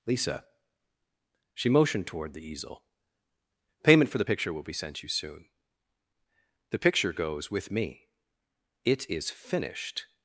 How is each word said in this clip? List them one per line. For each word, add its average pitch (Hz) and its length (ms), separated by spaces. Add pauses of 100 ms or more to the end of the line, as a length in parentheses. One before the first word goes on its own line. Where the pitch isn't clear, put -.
"Lisa" 117 400 (1080)
She - 160
motioned 131 380
toward 78 260
the 80 120
easel. - 400 (960)
"Payment 151 260
for - 80
the 107 80
picture 98 300
will 76 100
be 78 100
sent 76 300
you - 60
soon." - 400 (1200)
"The 110 80
picture 104 340
goes 78 380
with 98 200
me. 98 380 (760)
It 127 260
is 82 220
finished." - 760 (200)